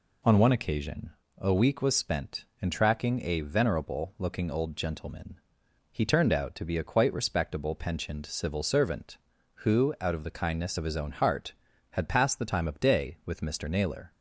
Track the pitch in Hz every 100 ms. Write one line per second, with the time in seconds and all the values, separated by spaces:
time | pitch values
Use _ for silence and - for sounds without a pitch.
0 | _ _ 120 104 117 127 - 76 73 71
1 | - - _ - 98 95 127 139 135 131
2 | - 76 67 - _ _ 92 - 107 113
3 | 120 123 82 85 73 92 120 82 71 67
4 | 85 - 90 - 87 76 80 78 82 80
5 | 76 82 - - _ _ _ _ _ -
6 | 107 160 147 76 69 - 82 82 78 113
7 | 127 - - 87 80 78 76 78 - 82
8 | - 76 71 - 80 73 - 143 110 67
9 | - - _ _ _ - 110 113 135 -
10 | 90 82 80 - 85 82 87 - 80 78
11 | 73 - 127 69 - - _ _ _ -
12 | 82 127 135 - 113 92 82 73 131 98
13 | 67 - - 85 76 - 78 92 92 73
14 | 71 _